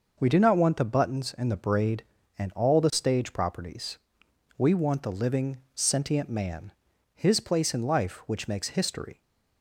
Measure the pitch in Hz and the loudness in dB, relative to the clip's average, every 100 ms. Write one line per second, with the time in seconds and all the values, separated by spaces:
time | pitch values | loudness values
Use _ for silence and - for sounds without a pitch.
0 | _ _ 131 165 220 180 165 156 117 131 | _ _ 2 6 6 6 4 2 0 2
1 | 110 135 131 - 123 101 104 104 107 110 | 2 0 -6 -4 -2 -2 2 2 2 -2
2 | _ _ _ - 98 98 123 156 156 - | _ _ _ -8 -8 -2 2 4 4 2
3 | 131 127 120 - 87 - 87 117 - - | 0 0 -2 -2 -4 -4 -12 -10 -14 -14
4 | _ _ _ _ _ - 131 185 151 139 | _ _ _ _ _ 0 2 2 0 -2
5 | 113 95 123 135 131 131 _ - - 139 | -4 -2 -2 -2 -4 -8 _ -4 -2 -2
6 | 143 147 143 110 92 82 101 _ _ _ | 0 -2 -2 -4 -4 -8 -14 _ _ _
7 | _ _ 170 220 - 165 156 123 117 156 | _ _ 0 0 0 -2 0 -2 0 0
8 | 92 - - 107 - 101 - - - - | -2 -6 -6 -6 -4 -6 -4 -4 -4 -6
9 | - - _ _ _ _ | -14 -16 _ _ _ _